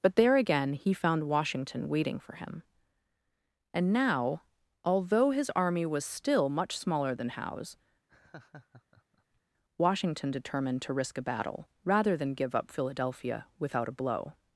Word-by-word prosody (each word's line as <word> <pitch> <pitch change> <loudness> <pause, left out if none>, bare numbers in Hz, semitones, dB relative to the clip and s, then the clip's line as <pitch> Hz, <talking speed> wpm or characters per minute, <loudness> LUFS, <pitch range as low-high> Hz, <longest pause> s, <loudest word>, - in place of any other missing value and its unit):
But 190 0 +4
there 240 +4 +8
again 145 - +3
he 170 +7 +1
found 165 -4 +1
Washington 150 -3 -1
waiting 155 +1 0
for - - -17
him. - - -12 1.1
And 180 +4 +2
now, 165 - +2 0.4
although 195 +8 +4
his 280 0 0
army 175 -2 +1
was 150 -3 -1
still 280 - +1
much 165 +6 -2
smaller 140 -4 -1
than 120 - -4
Howe's, - - -8 2.0
Washington 175 -5 +1
determined 135 -1 -3
to 135 - -4
risk 130 -1 -3
a 130 - -6
battle - - -4 0.2
rather 200 -1 +4
than 140 -2 -2
give 135 -1 -3
up - - -1
Philadelphia 130 -3 -4
without 120 -6 -2
a - - -8
blow. 130 0 -4
150 Hz, 140 wpm, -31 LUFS, 135-185 Hz, 2.0 s, there